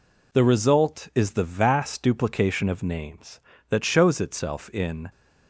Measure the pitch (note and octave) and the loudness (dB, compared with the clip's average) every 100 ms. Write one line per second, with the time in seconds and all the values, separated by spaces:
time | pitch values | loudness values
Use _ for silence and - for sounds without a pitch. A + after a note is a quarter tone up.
0 | _ _ _ C3 B2 A#2+ A#2 D3 D#3 - | _ _ _ 2 4 4 4 4 2 -4
1 | - C3 G2+ - E2+ F2+ A2+ C#3+ C#3 - | -4 -2 0 -2 -4 0 2 2 -4 -2
2 | B2+ A2 A2+ - G2 - G2 F#2 F2+ E2 | -2 0 -4 0 -2 0 -4 -2 -4 -6
3 | D2+ D2+ - - _ _ _ G#2+ - E3 | -8 -16 -20 -20 _ _ _ -4 0 4
4 | F3+ - F#2 - E2+ D2 - G#2 F2 D#2+ | 4 2 -6 -6 -8 -8 -10 -6 -6 -6
5 | E2+ _ _ _ | -12 _ _ _